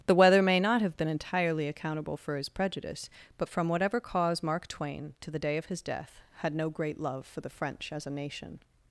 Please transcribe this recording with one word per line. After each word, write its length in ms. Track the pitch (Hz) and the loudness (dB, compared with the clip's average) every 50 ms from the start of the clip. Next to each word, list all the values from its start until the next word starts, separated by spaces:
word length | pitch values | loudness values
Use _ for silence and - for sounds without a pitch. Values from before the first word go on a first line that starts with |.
| - | 4
The 80 | - 185 | 6 8
weather 260 | 175 185 185 190 196 | 10 10 10 10 8
may 180 | 190 190 185 185 | 6 6 4 4
not 220 | 190 214 240 240 | 4 4 2 2
have 160 | 220 185 156 | 2 0 0
been 100 | - 160 | -2 -2
entirely 600 | 156 160 151 - - - 185 175 170 160 156 151 | -2 -2 -4 -4 -2 -2 0 0 0 0 0 -2
accountable 500 | 143 151 - - 156 156 156 147 156 147 | -4 -4 -6 -6 -4 -4 -4 -4 -6 -8
for 180 | 143 - - 147 | -8 -6 -6 -6
his 140 | 139 143 - | -6 -6 -8
prejudice, 600 | _ - 190 190 - 143 - - - - - - - - - - - | _ -2 -2 -2 -2 -6 -8 -8 -10 -10 -12 -14 -16 -20 -20 -20 -6
but 120 | - 170 - | -6 -6 -2
from 200 | - 185 170 170 | 0 -2 0 0
whatever 300 | 170 170 190 202 240 240 | 2 2 0 0 0 -2
cause 420 | - - - 180 175 170 170 - | -6 -2 -2 0 2 2 0 0
Mark 260 | - 156 156 175 - | -2 -2 -2 -4 -4
Twain, 460 | - - - 151 143 143 151 147 151 139 _ | -10 -10 -8 -8 -8 -8 -10 -10 -12 -14 _
to 80 | - - | -14 -8
the 100 | 151 151 | -6 -4
day 180 | - 147 147 | -2 -2 -2
of 100 | 160 160 | -2 -4
his 140 | - 185 165 | -6 -8 -6
death, 420 | - - 131 - 151 - - - - _ - | -6 -6 -6 -6 -8 -12 -18 -20 -20 _ -12
had 180 | - - 160 147 | -6 -4 -4 -2
no 140 | 160 160 160 | -2 -2 -2
great 300 | 156 - 160 151 - - | -2 -2 -4 -4 -4 -4
love 260 | 156 143 127 135 127 | -4 -4 -4 -6 -10
for 160 | - - - | -10 -12 -10
the 100 | - 143 | -10 -10
French 400 | - - 165 139 - - - - | -6 -4 -6 -6 -4 -8 -10 -8
as 160 | 156 151 - | -8 -8 -8
a 40 | 147 | -6
nation. 480 | 143 143 143 143 - - - - - - - _ _ _ _ _ | -6 -6 -6 -8 -10 -12 -14 -14 -16 -18 -20 _ _ _ _ _